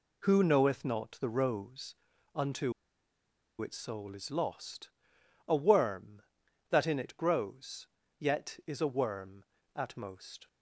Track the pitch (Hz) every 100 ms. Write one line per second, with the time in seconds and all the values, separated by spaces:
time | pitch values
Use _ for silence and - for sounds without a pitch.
0 | _ _ - 196 180 143 139 135 139 113
1 | 113 - 123 120 131 107 101 131 - -
2 | _ _ _ - 143 135 135 - _ _
3 | _ _ _ _ _ - 110 - - 107
4 | 101 101 - 147 131 - - - - _
5 | _ _ _ _ - 151 160 202 117 95
6 | 101 101 _ _ _ _ _ 156 160 143
7 | 117 - 160 151 101 131 - - - _
8 | _ _ 143 147 - - - 139 151 127
9 | 120 98 95 98 _ _ _ - 127 -
10 | 101 95 - - - _